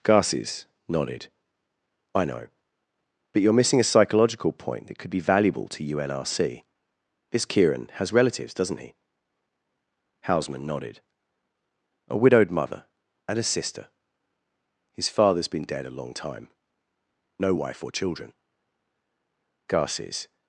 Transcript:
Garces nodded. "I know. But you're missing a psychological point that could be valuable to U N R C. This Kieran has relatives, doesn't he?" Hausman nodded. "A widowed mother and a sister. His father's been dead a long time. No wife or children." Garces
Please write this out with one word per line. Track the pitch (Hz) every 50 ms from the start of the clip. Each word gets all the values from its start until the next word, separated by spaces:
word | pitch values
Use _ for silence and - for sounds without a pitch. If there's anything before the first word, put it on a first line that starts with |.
| _
Garces | - 107 104 92 - - 64 55 - - - - _ _ _ _
nodded. | - 82 80 71 62 62 - - - _ _ _ _ _ _ _ _ _ _ _ _ _ _ _ _ _
"I | 98 90
know. | 71 62 58 57 - _ _ _ _ _ _ _ _ _ _ _ _ _ _ _ _ _
But | 104 95
you're | 107 110 123
missing | 123 - - 131
a | 110 -
psychological | - 113 104 - - 107 113 117 113 - - 82
point | 71 - - - 62 55 -
that | - -
could | - - -
be | - 92
valuable | 80 - 95 101 107 95 - - 50
to | - - - 78
U | 71 73 73
N | 71 69
R | 69 67 65
C. | - - - 87 65 62 60 _ _ _ _ _ _ _ _ _ _ _ _ _ _
This | - 117 -
Kieran | _ - 104 90 78 67 62 58 - -
has | - 98 90
relatives, | 104 120 127 127 - - 60 - -
doesn't | - 92 92 82 -
he?" | - 62 _ _ _ _ _ _ _ _ _ _ _ _ _ _ _ _ _ _ _ _ _ _ _ _ _ _ -
Hausman | - 92 80 73 76 69 65 69
nodded. | 76 73 69 60 57 53 - _ _ _ _ _ _ _ _ _ _ _ _ _ _ _ _ _ _ _ _ _
"A | _ 123
widowed | 110 117 127 123 113 104 85
mother | 87 82 69 - - - - _ _ _ _ _ _ _ _
and | - 104
a | 113 110
sister. | - - 90 78 - - - - _ _ _ _ _ _ _ _ _ _ _ _ _ _ _ _ _ _ _ _ _ _
His | - 90
father's | - - - 104 101 90 85 80
been | - - 80 73
dead | 71 76 67 65
a | 64 64 65
long | 64 64 62
time. | - - 76 65 55 57 _ _ _ _ _ _ _ _ _ _ _ _ _ _ _ _ _ _
No | - 95 95
wife | 95 80 71 64 64 - 73
or | 62
children." | - - 98 92 80 - 53 53 _ _ _ _ _ _ _ _ _ _ _ _ _ _ _ _ _ _ _ _ _ _ _ _ _ _ _
Garces | - 98 82 73 - - - 55 50 - - - _ _ _ _